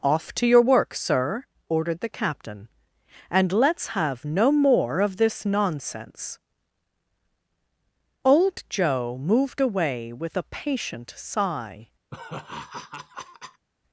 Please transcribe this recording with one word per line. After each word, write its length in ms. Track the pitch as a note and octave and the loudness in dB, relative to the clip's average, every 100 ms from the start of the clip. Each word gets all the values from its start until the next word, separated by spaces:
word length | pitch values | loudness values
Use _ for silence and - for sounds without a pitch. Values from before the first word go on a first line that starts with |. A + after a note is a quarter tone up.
"Off 300 | C#3 D#3 - | 2 0 -2
to 140 | - A#3+ | -2 6
your 160 | A#3+ | 6
work, 320 | A#3 B3+ - | 8 4 2
sir," 500 | - - C#3 B2+ A3 - _ _ | -6 0 0 0 -4 -10 _ _
ordered 300 | D#3+ D#3+ E3+ | -2 0 -4
the 100 | A#3 | -6
captain, 600 | - F#3+ C#3+ - G#2 A2 _ _ _ _ - - | -4 -4 -4 -10 -12 -16 _ _ _ _ -20 -2
"and 220 | F#3 F#3 | 0 2
let's 380 | G3 C#4 E4+ - | 2 2 0 -6
have 360 | G3+ D#3 C3 | -2 -2 -2
no 260 | D3 E3 B3 | -4 2 4
more 480 | D4 C#4 A3 A#2+ D3+ | 4 4 4 2 0
of 180 | G3+ F#3+ | -2 2
this 280 | A3 - | 0 0
nonsense." 920 | G3+ G3+ G3 D3+ - A2 A2+ - - - _ _ _ _ _ _ _ _ _ _ _ _ _ _ _ _ _ _ | -2 0 0 -2 -8 -10 -12 -14 -14 -14 _ _ _ _ _ _ _ _ _ _ _ _ _ _ _ _ _ _
Old 380 | C4 D4 F#4+ - - | 4 6 4 -2 -8
Joe 480 | - E3 C3 A#2+ B2+ | 0 2 2 -2 -4
moved 420 | D3 A#3 C#4 - | 2 2 2 0
away 500 | C4 F#3+ D#3 B2 A#2 | 0 2 0 -2 -8
with 240 | A#2+ E3 | -6 -4
a 80 | F#3 | -4
patient 720 | - - D4 C4+ - A#2 A#2+ | -6 -8 -4 -4 -4 -10 -12
sigh. 760 | - - A3+ G3 C#3+ A2 F#2+ A2+ _ _ - - D3+ - - C2+ - - D3 - - - F4 - _ _ _ _ | -16 -8 -2 -2 -4 -8 -14 -18 _ _ -16 -12 -14 -12 -16 -14 -16 -14 -18 -16 -18 -18 -20 -20 _ _ _ _